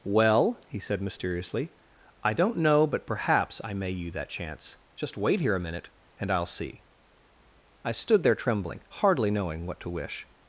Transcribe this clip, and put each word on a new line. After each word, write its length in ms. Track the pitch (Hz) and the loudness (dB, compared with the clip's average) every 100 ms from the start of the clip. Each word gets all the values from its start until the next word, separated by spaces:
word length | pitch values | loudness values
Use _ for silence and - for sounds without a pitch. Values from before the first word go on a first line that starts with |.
'"Well," 560 | 101 104 110 110 190 240 - | 2 4 6 6 4 -2 -10
he 120 | 101 | -10
said 200 | - 101 | -4 -4
mysteriously, 720 | 98 - 92 87 90 110 160 _ _ _ - _ | -4 -4 -4 -4 -4 -4 -6 _ _ _ -20 _
"I 100 | 107 | -2
don't 240 | 107 196 214 | 2 0 2
know, 300 | 160 151 151 | 4 6 4
but 180 | 139 | 0
perhaps 560 | - 104 - 139 87 - | -4 -4 2 2 2 -6
I 120 | 107 | -6
may 160 | 101 95 | -4 -4
you 180 | 92 85 | -4 -6
that 200 | 87 71 | -6 -8
chance; 460 | - 82 73 - - _ | -8 -10 -10 -14 -16 _
just 200 | - 147 | -8 -8
wait 260 | - 107 190 | -2 0 2
here 140 | 131 | 2
a 100 | 95 | 0
minute, 260 | 85 85 - _ _ _ | -2 -6 -10 _ _ _
and 120 | 101 | -2
I'll 160 | 92 87 | 0 -2
see." 380 | - 76 - _ _ _ _ _ _ _ _ _ _ | -4 -8 -10 _ _ _ _ _ _ _ _ _ _
'I 60 | 120 | -6
stood 320 | 117 - 208 | -4 2 4
there 100 | 147 | 4
trembling, 480 | 110 - 107 85 - _ | 2 2 0 -2 -8 _
hardly 420 | - 202 156 107 | 2 2 4 2
knowing 360 | 104 90 80 87 | 0 -2 -4 -6
what 120 | - | -8
to 80 | 87 | -6
wish. 360 | 85 71 - - _ | -6 -6 -10 -16 _